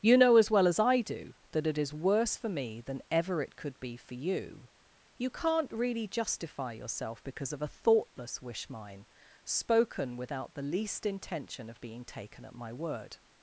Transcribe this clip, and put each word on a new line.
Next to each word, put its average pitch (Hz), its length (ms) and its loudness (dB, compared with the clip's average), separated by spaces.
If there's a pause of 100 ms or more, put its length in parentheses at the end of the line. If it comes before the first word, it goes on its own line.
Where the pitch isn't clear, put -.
You 233 160 8
know 247 200 10
as 220 120 8
well 196 180 6
as 175 120 4
I 247 220 4
do 127 340 -8 (160)
that 156 160 0
it 151 100 0
is 147 160 -2
worse 196 420 2
for - 140 -6
me 123 320 -4
than 135 200 -6 (100)
ever 165 300 0
it - 140 -6
could - 240 -8
be 120 180 -8
for - 180 -12
you.... 131 520 -4 (500)
You 254 120 -2
can't 320 420 0
really 226 360 -2
justify 147 680 -4
yourself 117 500 -8
because 135 300 -8
of 139 80 -8
a 147 60 -4
thoughtless - 760 0
wish 120 300 -10
mine, 104 340 -12 (400)
spoken 151 720 0
without 127 380 -6
the 143 80 -6
least 185 420 -4
intention 151 640 -6
of 117 140 -14
being 117 240 -10
taken 113 400 -12
at 107 100 -18
my 117 180 -10
word. 127 440 -6 (260)